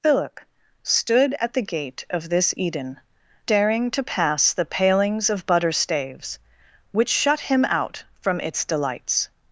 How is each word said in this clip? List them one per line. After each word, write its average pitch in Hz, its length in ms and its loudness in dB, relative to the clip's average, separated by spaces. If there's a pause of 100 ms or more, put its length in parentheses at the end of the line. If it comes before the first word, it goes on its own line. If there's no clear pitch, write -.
Philip 240 360 2 (420)
stood 254 580 2
at 233 140 -2
the 262 80 2
gate 151 480 -8
of 165 200 -4
this 175 280 2
Eden, 156 420 -4 (440)
daring 220 460 2
to 262 140 -2
pass 151 500 0
the 170 100 0
palings 202 680 2
of 202 180 -4
butter 170 240 2
staves, 135 680 -6 (540)
which 226 180 2
shut 294 300 0
him 262 240 2
out - 400 -2 (160)
from 180 200 0
its - 240 -6
delights. - 680 -2 (220)